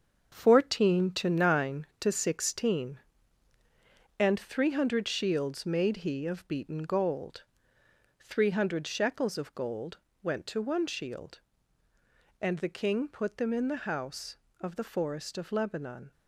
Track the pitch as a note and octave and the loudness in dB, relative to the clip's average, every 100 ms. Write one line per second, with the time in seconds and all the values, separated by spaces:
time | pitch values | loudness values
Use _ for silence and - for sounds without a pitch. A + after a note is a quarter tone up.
0 | _ _ _ - A3+ A#3+ C#4 - G3+ F3+ | _ _ _ 2 8 8 8 2 4 6
1 | F#3 F#3 F3+ E3+ F3+ D3+ C3+ C#3 D3+ _ | 2 0 0 4 6 4 2 -4 -10 _
2 | G#3 - - D#3+ - - A#3 E3 B2+ C#3 | -2 0 -2 -2 -4 0 0 0 -2 -10
3 | _ _ _ _ _ _ _ _ _ _ | _ _ _ _ _ _ _ _ _ _
4 | _ - G3 G3 - - C#4+ C#4 C4 A#3 | _ 2 2 2 -2 0 0 2 0 0
5 | G#3 - G3 D#3 C#3 C3+ F3 E3 G3 G3+ | -2 -2 0 0 -2 -4 -2 2 2 0
6 | E3+ C#3 D#3 F3 - C#3+ - D#3 D#3 F#3+ | -4 -4 -4 -6 -6 -6 -4 -8 -2 0
7 | F#3+ C#3+ - - _ _ _ _ _ _ | 0 -2 -8 -16 _ _ _ _ _ _
8 | _ _ - - G#3+ G3 G3 E3 D#3 - | _ _ -6 2 2 2 0 0 -4 0
9 | G#3+ - A#3+ - D3 - B2 A2 C#3 - | 0 0 -4 -2 -8 -6 -4 -4 -8 -12
10 | _ _ F#3 D3 - A3 A3 E4+ E4 - | _ _ -4 -4 -4 -6 -2 -2 -2 -4
11 | C3 A#2+ - - _ _ _ _ _ _ | -8 -10 -12 -20 _ _ _ _ _ _
12 | _ _ _ _ F#3 F3 F3 - G#3 G#3+ | _ _ _ _ -4 -2 -4 -2 0 0
13 | D4 - G#3 - A3+ A#3 B3+ C#4+ G#3 D3+ | -2 -4 -6 -2 -2 0 -2 -4 -4 -4
14 | C3 - - - _ _ F#3 E3+ A3+ F#3 | -6 -10 -14 -16 _ _ -8 -6 -4 -2
15 | D#3 D3 - - E3+ G#3+ G#3+ D#3+ C3+ B2+ | -2 -4 -8 -10 -4 -2 -2 -4 -8 -12
16 | C#3+ _ | -16 _